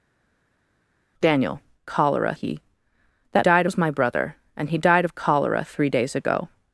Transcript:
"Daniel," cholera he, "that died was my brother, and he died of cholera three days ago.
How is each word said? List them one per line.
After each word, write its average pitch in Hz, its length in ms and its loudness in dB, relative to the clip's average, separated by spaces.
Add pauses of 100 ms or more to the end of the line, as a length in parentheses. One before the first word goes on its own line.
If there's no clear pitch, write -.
(1200)
"Daniel," 139 440 0 (220)
cholera 147 500 -2
he, - 260 -8 (720)
"that - 160 2
died 175 260 4
was 170 120 -2
my 165 140 0
brother, 131 460 -2 (200)
and 147 140 -8
he 160 80 -2
died 175 260 4
of 165 120 -6
cholera 135 500 0
three 147 240 -2
days 131 260 -2
ago. - 360 -4 (240)